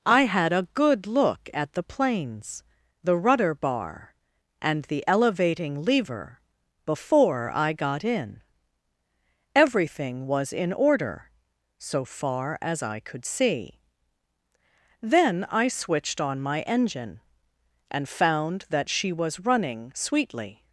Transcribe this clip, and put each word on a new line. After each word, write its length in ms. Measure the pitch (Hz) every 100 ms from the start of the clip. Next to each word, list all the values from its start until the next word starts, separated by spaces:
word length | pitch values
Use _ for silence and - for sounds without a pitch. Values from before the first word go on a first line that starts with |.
"I 180 | - 247
had 280 | 254 185 165
a 160 | 175 180
good 320 | - 202 233
look 420 | 190 247 214 95 -
at 200 | 147 147
the 100 | -
planes, 800 | - - 269 220 131 107 - - _ _ _ _
the 140 | 175 175
rudder 360 | 208 262 180
bar, 640 | 151 143 120 85 80 - _ _ _ _ _
and 240 | 151 156
the 180 | - 147 -
elevating 760 | 196 233 180 175 165 156 143
lever 560 | 165 277 196 113 80 - _ _ _ _
before 640 | - 151 - 302 226 127 117
I 220 | - 156
got 320 | 156 143 143
in. 360 | 202 226 110 98 _ _ _ _ _ _ _ _ _ _ _
Everything 680 | 269 302 226 160 - 135 127
was 280 | 131 139 139
in 180 | - 175
order 600 | 185 285 277 127 78 - _ _ _ _ _
so 260 | - 147
far 520 | 131 - 143 127 135 160
as 200 | 160 165
I 200 | 113 107
could 240 | - 127
see. 560 | - - 254 139 85 _ _ _ _ _ _ _ _ _ _ _ _ _
Then 440 | 220 320 302 175
I 220 | - 214 247
switched 540 | - - 151 - -
on 200 | 143 135
my 200 | 139 151
engine 600 | - 240 233 135 113 110 _ _ _ _ _ _ _
and 160 | 143 139
found 600 | - 170 156 156 185 -
that 200 | 147 139
she 220 | - 190
was 300 | 165 165 -
running 500 | 202 247 156 113 117
sweetly. 680 | - - 294 269 117 104 104 _